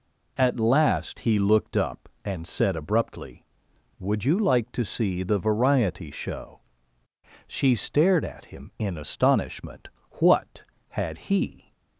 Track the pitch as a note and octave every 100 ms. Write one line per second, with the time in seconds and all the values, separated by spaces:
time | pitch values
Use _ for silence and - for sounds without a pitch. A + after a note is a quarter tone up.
0 | _ _ _ - C3 B2 A2+ C#3 D3 E2
1 | - - A#2 G#2+ G2 G#2+ - G#2 D#2 B1
2 | - _ G#2 F2 E2 - G#2+ E2+ D2+ G#2+
3 | A2+ - C#2 - _ _ _ _ _ _
4 | F#2+ G#2+ A2 F#3+ F#3+ B2 A2+ - A2+ -
5 | G#2 F2+ F#2 G#2 G2+ G#2+ B2+ C#3 G2+ -
6 | D#2 - - C#2+ A#1 - _ _ _ _
7 | _ _ _ - _ - C3+ A#2+ - C#3+
8 | F3+ F3+ F2+ - - D2+ D2 - G#2 E2
9 | D2+ - C3 B2+ C2+ - D2+ B1 - _
10 | _ - F3 - - - _ _ _ -
11 | E2+ D#2+ - G3 D2+ - _ _ _